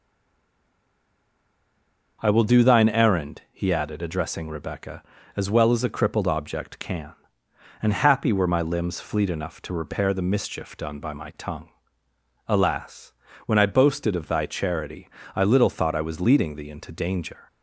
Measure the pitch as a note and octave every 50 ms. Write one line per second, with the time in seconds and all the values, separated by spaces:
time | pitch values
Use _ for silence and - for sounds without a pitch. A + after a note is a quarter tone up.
0 | _ _ _ _ _ _ _ _ _ _ _ _ _ _ _ _ _ _ _ _
1 | _ _ _ _ _ _ _ _ _ _ _ _ _ _ _ _ _ _ _ _
2 | _ _ _ _ - G#2+ G#2 A2+ A2+ G2 A#2+ B2 A#2 B2+ B2 A#2 A2 A2 G#2 A2+
3 | A#2 A2+ F#2+ E2+ D2 D2 - - _ _ _ - G2 F#2 F2 D#2 D2+ D#2 D#2 D#2
4 | F2 D#2+ E2 F#2 E2 - - E2+ D#2+ D#2 D#2 D2+ - D#2+ D2+ - - D#2+ D#2 D#2+
5 | _ _ _ - - - _ - G2 G2+ G#2 A#2 A2+ A#2 A#2+ A2+ B2 A#2+ - -
6 | A#2+ G#2+ - A2 F#2 F#2 D#2 D#2 D2+ - - D#2 C#2+ - - _ - - F#2+ D#2+
7 | D2+ D2 - _ _ _ _ _ _ _ _ _ - - - _ - G#2+ G#2+ -
8 | - D3 C#3 - - A#2+ G#2 F#2+ F#2 F2 F2 E2+ E2 E2 E2+ F2 E2+ F2 E2+ -
9 | - - - G#2 G#2 F#2+ E2+ D#2 D#2 D#2 - - - - F#2 E2 D#2 - - -
10 | G2+ G2 G2 F#2+ F2+ F#2 G#2 A2+ - - - - - - - - - D2+ D2 D2
11 | D2+ D#2 D2 C#2+ D2+ D2+ - - - - E2 D2+ D2+ - _ _ _ _ _ _
12 | _ _ _ _ _ _ _ _ _ - A2 G2 F#2 E2 D2+ C#2 - - - -
13 | - - _ _ _ - - - - - A2 G#2+ G#2 G2+ G2 B2+ C3+ D3 C3+ -
14 | - A2+ F2+ F2 D2+ - E2+ D#2 D#2 D2 - - G2+ F#2 F2 D#2+ D#2 D2 - -
15 | F#2 _ - - - - - - F#2+ G2+ A#2+ C3+ B2 F#2+ - - F#2 D#2+ D2+ D#2
16 | D#2 D#2+ D#2+ E2 F2+ A2+ C#3 D3 F#2+ D#2 D2 D2+ D2 D2 D2+ D2+ - - E2 -
17 | E2+ F2+ F#2 F2+ D#2+ - - - - _ _ _